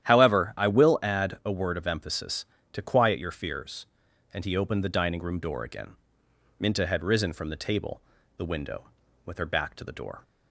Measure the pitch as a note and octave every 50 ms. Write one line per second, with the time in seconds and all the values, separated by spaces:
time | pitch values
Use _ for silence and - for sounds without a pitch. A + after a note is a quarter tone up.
0 | _ - A#2+ B2 C3 A#2+ G#2 G2 F2 G#2+ - - G2+ G#2 G2+ A#2+ D3 D#3+ D3+ -
1 | - G#2 G2+ G2 G2 F#2+ - - _ G#2+ G2 F2+ F#2 F2+ F2 E2+ E2 F2 E2 D#2+
2 | - - - - - - - - - _ _ _ _ _ - - - - - B2+
3 | A#2 A2 F#2+ B1 E2 F2 - - - E2 C#2+ C#2 C#2 - - - - _ _ _
4 | _ _ _ _ _ _ - G2 G2 G2+ F2+ F#2+ G2 - A2 G2+ F#2+ F#2+ F2 F#2
5 | F2 F2 E2+ E2+ E2+ F2 F2 E2+ D#2+ E2 C#2+ A#1+ A#1 A#1+ - G#1+ G#1 - - _
6 | _ _ _ _ _ _ _ _ _ _ _ _ G2 G#2+ G#2+ G#2 F2+ E2 F#2 E2
7 | E2 F#2 A2+ A2 G#2 F2 D2+ - E2+ D#2 D#2 - - - G#2+ G2+ - - - -
8 | _ _ _ _ _ _ _ - G2 E2 E2+ D2+ C#2+ - G#1 G1+ - - _ _
9 | _ _ _ _ _ F2 F2 - E2+ D#2+ - D#2+ C#2+ - - - - - - -
10 | A#1+ G1+ - - - _ _ _ _ _